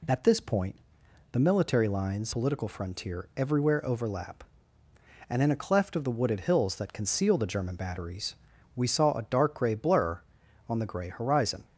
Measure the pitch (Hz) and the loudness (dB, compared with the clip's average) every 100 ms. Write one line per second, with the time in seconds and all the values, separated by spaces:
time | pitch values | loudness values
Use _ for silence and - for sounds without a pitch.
0 | - 127 - 226 - 107 92 - _ _ | 0 2 4 2 0 -2 -2 -8 _ _
1 | _ - _ 117 156 196 160 123 110 98 | _ -20 _ 2 4 4 4 2 2 2
2 | 95 101 110 123 127 143 107 - 95 90 | 0 -2 -4 -2 -2 -2 -6 -6 -8 -6
3 | 98 87 - - 135 147 151 147 143 120 | -8 -8 -8 -6 0 2 2 0 -2 -2
4 | 117 95 85 - - _ _ _ _ _ | -2 -4 -8 -16 -20 _ _ _ _ _
5 | _ - - 123 143 143 - 196 196 170 | _ -20 -6 0 2 0 2 2 2 -4
6 | 135 117 123 104 - 180 98 - 101 - | -4 0 0 0 2 2 2 -2 -8 -6
7 | 104 - 202 180 101 101 92 92 92 87 | -4 0 2 2 0 -2 -4 -6 -6 -6
8 | 85 95 - - - - _ - 123 - | -8 -8 -10 -12 -20 -20 _ -2 -2 4
9 | 151 135 113 127 147 - 117 107 156 180 | 2 2 0 2 2 2 -2 0 2 2
10 | 85 87 _ _ _ - - 117 110 90 | 2 -4 _ _ _ -20 -6 -4 -2 -6
11 | 90 - 120 147 104 80 - | -8 -6 0 2 2 -4 -12